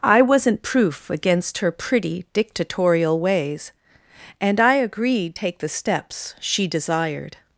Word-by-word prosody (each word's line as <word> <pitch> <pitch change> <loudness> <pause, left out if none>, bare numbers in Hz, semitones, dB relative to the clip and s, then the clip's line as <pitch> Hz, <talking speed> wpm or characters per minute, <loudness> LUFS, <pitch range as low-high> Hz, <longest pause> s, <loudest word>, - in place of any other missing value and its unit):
I 215 +5 +7
wasn't 260 -4 +3
proof 215 - 0
against 175 +2 0
her 175 -4 0
pretty, 175 -2 -2
dictatorial 170 -5 +1
ways, 165 -5 -2 0.7
and 200 +2 +1
I 245 +3 +7
agreed 230 -8 -1
take 180 -1 -5
the 155 - -5
steps - - -4
she 195 -4 0
desired. 160 -1 -3
185 Hz, 125 wpm, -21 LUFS, 165-225 Hz, 0.7 s, I